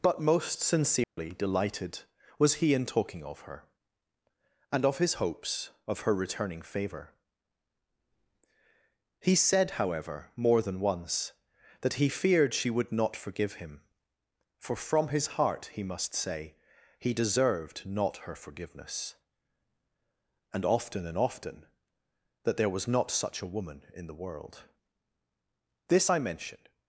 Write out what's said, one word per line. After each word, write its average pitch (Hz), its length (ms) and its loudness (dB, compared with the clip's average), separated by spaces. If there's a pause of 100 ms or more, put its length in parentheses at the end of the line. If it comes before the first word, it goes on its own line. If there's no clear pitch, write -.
But 175 180 4
most 160 420 2
sincerely 120 760 0
delighted 95 640 -2 (380)
was 147 160 6
he 156 180 4
in 127 140 2
talking 92 360 0
of 73 180 -12
her; - 260 -14 (1040)
and 135 100 2
of 135 140 4
his 175 180 2
hopes - 540 -2 (180)
of 107 140 -2
her 107 140 4
returning 92 480 -4
favour. 92 500 -6 (2000)
He 190 160 6
said, - 360 4
however, 80 640 -2
more 117 280 6
than 95 160 -4
once, 90 540 -2 (480)
that 131 140 0
he 139 140 4
feared 160 460 4
she - 160 0
would 117 200 0
not 110 240 0
forgive 101 400 -4
him; 73 280 -12 (760)
for, - 180 -6
from 156 340 0
his 143 280 -2
heart, 117 360 0
he 107 100 -6
must 92 320 -4
say, 80 400 -6 (420)
he 123 160 -2
deserved 113 720 0
not 98 400 -2
her 82 100 -8
forgiveness: - 840 -12 (1300)
and 95 140 -4
often 101 400 0
and 82 120 -6
often, - 500 -2 (720)
that - 160 0
there 104 160 2
was 95 140 -2
not 123 240 2
such - 320 -4
a 92 80 -8
woman 85 320 -8 (120)
in 87 120 -12
the 78 120 -12
world. 85 440 -12 (1300)
This 180 200 6
I 175 120 2
mention - 500 -8 (200)